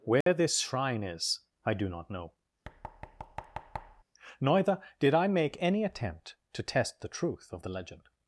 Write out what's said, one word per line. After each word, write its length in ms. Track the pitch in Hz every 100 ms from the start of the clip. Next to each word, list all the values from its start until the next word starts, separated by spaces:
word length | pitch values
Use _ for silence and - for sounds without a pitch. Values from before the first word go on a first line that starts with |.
"Where 300 | - 123 180
this 280 | 175 160 -
shrine 420 | - 127 135 113
is 380 | 98 85 - - _ _
I 120 | -
do 120 | 104 98
not 220 | 85 87
know, 240 | 95 85 _ _ _ - _ - - - _ - - - - - - - - _ _ - -
neither 360 | 135 185 190 190 - _
did 140 | 143
I 120 | 156 196
make 300 | 185 147 -
any 260 | 175 208
attempt 520 | 208 - 107 80 - - _
to 100 | -
test 380 | - 135 113 -
the 80 | -
truth 400 | - 175 101 -
of 140 | 87
the 80 | 95
legend. 400 | 92 87 85 _ _